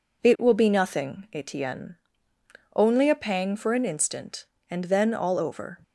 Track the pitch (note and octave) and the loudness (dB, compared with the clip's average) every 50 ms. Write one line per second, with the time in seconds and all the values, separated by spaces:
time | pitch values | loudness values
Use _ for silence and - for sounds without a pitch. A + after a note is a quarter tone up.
0 | _ _ _ _ - A#3+ A#3 - A#3 B3 A3+ G3+ A3+ G#3+ G3+ G3 F#3 - - D3+ | _ _ _ _ 4 4 4 6 4 4 4 6 4 4 4 2 0 0 -2 -6
1 | C3+ C3+ - F#3+ G3 _ - D#3 C#3 - - C#3 C#3 C3 C3 C3 - - F3 _ | -6 -6 -10 -14 -16 _ -12 -10 -10 -8 -8 -6 -6 -6 -6 -10 -12 -16 -18 _
2 | _ _ _ _ _ _ _ _ _ _ - - _ _ _ - G#3 A3+ A#3 B3+ | _ _ _ _ _ _ _ _ _ _ -20 -20 _ _ _ 2 4 4 4 4
3 | C#4 D4 D4+ D4 - G#3+ F#3+ F#3 F#3 G3 G3+ G#3+ - A3 A#3 B3+ B3+ G3+ D3+ D3+ | 4 4 2 0 -2 -4 -2 -2 -2 -2 -4 -2 -2 -2 0 0 -2 -2 -2 -2
4 | - - - C3 - - - - - _ _ _ _ _ F3 F3+ F3+ F3 F#3+ G3 | -4 -4 -4 -10 -12 -12 -16 -16 -18 _ _ _ _ _ -8 -8 0 0 2 2
5 | G#3+ A3+ A3+ - - F3+ F#3 - E3+ C#3+ - - - - F3+ _ - _ | 2 2 0 0 -2 -2 0 0 -2 -4 -6 -8 -12 -12 -14 _ -20 _